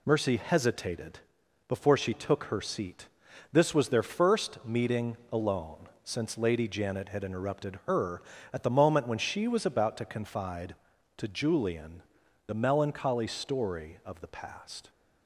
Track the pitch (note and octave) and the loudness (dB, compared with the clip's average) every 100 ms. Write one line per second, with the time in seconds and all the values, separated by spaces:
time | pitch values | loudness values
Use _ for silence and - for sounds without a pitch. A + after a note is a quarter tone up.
0 | - D3 - A#2+ - E3+ A#2+ - F#2 E2+ | 4 2 4 0 2 2 2 0 -6 -6
1 | D#2+ - _ _ _ _ _ B2 D3 C#3 | -10 -18 _ _ _ _ _ 2 4 4
2 | - - - D3 - G#2 - - F#2 - | 2 -4 0 0 0 -6 -4 -6 -8 -10
3 | - _ _ - - D3 E3 D#3 B2+ A#2 | -20 _ _ -20 2 4 6 4 4 2
4 | - - F3 G#3+ - - A2+ A#2 A#2+ A#2+ | 2 2 4 4 0 -10 -2 0 2 0
5 | A#2 A#2 - A#2 G#2+ F#2+ D#2+ D#2 F2+ _ | -2 -8 -4 -2 0 -2 -6 -16 -20 _
6 | - B2 A2+ - A#2 A#2 A2+ G2 G2+ F#2+ | -8 -6 -6 0 2 2 0 -2 -2 -2
7 | G2 G#2 F#2+ F#2 G2 F#2+ G2+ F#2+ - F#3 | -6 -6 -6 -6 -6 -6 -10 -8 0 0
8 | F#2 F2 - - - B2 B2 C3 D3+ D3+ | 0 -6 -14 -20 -12 -4 2 6 6 6
9 | B2 A2 - G3+ A3+ A#3 - B2 G#2+ - | 2 -2 -2 -2 0 0 0 2 0 -2
10 | A#2 A2 G#2 G#2+ F#2+ F2 F2 E2+ _ _ | -8 -8 -6 -6 -4 -6 -10 -14 _ _
11 | _ - A2 F#2+ D3 E3 G2 E2 D#2 E2+ | _ -10 -8 -2 0 2 0 -4 -10 -18
12 | - _ _ _ - G#2+ B2+ D3 D3 - | -20 _ _ _ -8 0 2 2 2 0
13 | C#3 B2 A2 - - C3+ G#2+ E2+ D#2 E2 | -2 0 -2 -6 -4 -2 -2 -4 -10 -14
14 | - F2 E2 - - - - - - _ | -14 -14 -14 -12 -12 -14 -16 -18 -18 _
15 | _ _ | _ _